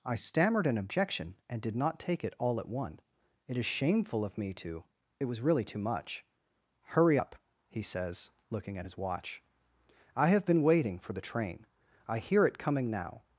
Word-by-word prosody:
I 125 - -1
stammered 175 - +4
an 125 -5 +2
objection 100 - -2
and 120 -3 -6
did 115 -2 -4
not 160 +6 0
take 175 -1 -3
it - - -3
all 120 -1 +1
at - - -9
one. - - -6 0.5
It 125 - -5
is 120 - 0
shameful 140 - +1
of 105 - -7
me 100 -3 -4
to... 80 -3 -10 0.3
it 140 - -1
was 120 -3 -5
really 150 -4 +3
too 105 - -8
much.... 115 +3 -4 0.6
"Hurry 160 -3 +5
up," 130 - 0 0.3
he 110 - -6
says, 90 -3 +1 0.2
looking 100 -1 -6
at 90 - -8
his 95 -1 -13
watch. 95 -1 -6 0.7
"I 150 - +5
have 200 +1 +6
been 170 -4 +5
waiting 150 - +4
for 90 - -9
the - - -7
train; - - -5 0.4
I 115 +1 -1
hear 200 - +5
it - - -3
coming 135 -5 0
now." 105 -2 -6
120 Hz, 195 wpm, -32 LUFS, 100-160 Hz, 0.7 s, have